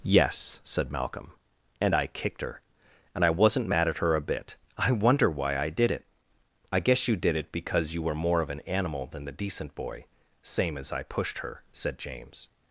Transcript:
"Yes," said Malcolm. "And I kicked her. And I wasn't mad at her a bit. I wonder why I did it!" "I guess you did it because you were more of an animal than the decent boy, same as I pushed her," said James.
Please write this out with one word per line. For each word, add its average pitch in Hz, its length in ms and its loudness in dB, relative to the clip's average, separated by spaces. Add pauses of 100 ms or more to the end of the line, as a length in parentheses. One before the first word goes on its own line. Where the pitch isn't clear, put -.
"Yes," - 600 2
said 69 280 -2
Malcolm. 64 420 -6 (460)
"And 98 160 2
I 73 140 2
kicked - 340 -6
her. 62 200 -6 (540)
And 90 100 2
I 85 60 4
wasn't 104 380 4
mad 82 200 2
at 80 100 -2
her 82 160 2
a 78 60 0
bit. 76 360 -6 (200)
I 95 160 2
wonder 113 360 4
why 69 280 -2
I 76 120 -2
did 110 220 2
it!" 71 140 -2 (680)
"I 92 80 2
guess 123 300 2
you 110 80 4
did 85 180 2
it 78 160 -4
because 82 440 -2
you 82 80 -2
were 78 120 0
more 85 260 2
of 73 100 -4
an 73 100 -6
animal 85 460 -2
than 73 180 -10
the 71 80 -8
decent 98 420 -6
boy, 58 300 -8 (380)
same 85 340 -2
as - 160 -4
I 67 100 -4
pushed - 360 -4
her," - 340 -10
said - 240 -4
James. - 520 -12 (220)